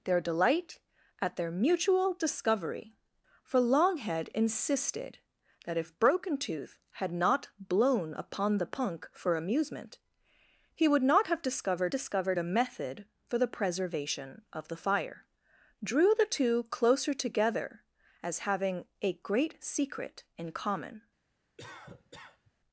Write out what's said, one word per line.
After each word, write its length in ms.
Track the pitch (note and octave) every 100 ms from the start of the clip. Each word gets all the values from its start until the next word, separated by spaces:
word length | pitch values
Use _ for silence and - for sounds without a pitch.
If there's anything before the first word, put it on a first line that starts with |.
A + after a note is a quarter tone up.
Their 180 | - F3+
delight 580 | E3+ E3 F#3+ E4 F4 - _ _ _ _
at 140 | F3+
their 160 | - E3+
mutual 640 | F3 B3+ F4 - F#4 F#4+
discovery 800 | F4+ D#4+ - A3 A3 D#3+ G#2 - _ _ _ _ _
for 160 | _ B3+
Longhead 720 | A#3+ C4+ F4+ E4 G#3 E3 -
insisted 920 | - A3+ - - C#4 - - - - _ _ _ _
that 120 | - E3
if 200 | E3 _
Broken 380 | A#3 F4+ F#4 C#4
Tooth 420 | - D#3+ B2 _ _
had 160 | - F#3
not 380 | F3 F3+ C#4 - _
blown 540 | F#3+ F#3 B3+ A#3+ D#3+
upon 420 | - - - G#3 G#3
the 80 |
punk 440 | F3+ - A#3 E3+ -
for 220 | - F#3
amusement, 640 | D#3+ E3+ C4+ D#4 C3 - - _ _ _ _ _ _ _
he 140 | - D#4
would 160 | C#4+
not 240 | C4 E4+ A4
have 140 | E4+
discovered 520 | C4 - - F3 F3+
discovered 500 | C4+ - F#3+ F#3 F#3
a 140 | E3+
method 540 | G3+ B3 - C3+ C#3 - _ _
for 120 | D#3+
the 100 | D#3+
preservation 920 | - G3 F3 F#3 E3 D3 - C3+ - _
of 160 | D#3+ -
the 80 | E3
fire 500 | G3 G3 C#3+ - _ _ _ _ _ _
drew 320 | G3 B3 F#4+
the 120 | A4 G#4+
two 360 | - A#3+ A#3
closer 480 | A#3 - A#3 C#4 -
together 720 | C4+ - - A3 G#3+ - - _ _ _ _
as 260 | F3 E3+ G#3
having 380 | G3 F#3+ F3+ - _
a 120 | G3+
great 480 | F3+ - G#3 D#4+ -
secret 600 | - - C#4 - - - _ -
in 140 | E3+
common. 540 | - G#3 F#3+ G#2 G#3+ _ _ _ _ _ - - - - - _ - - _ _ _ _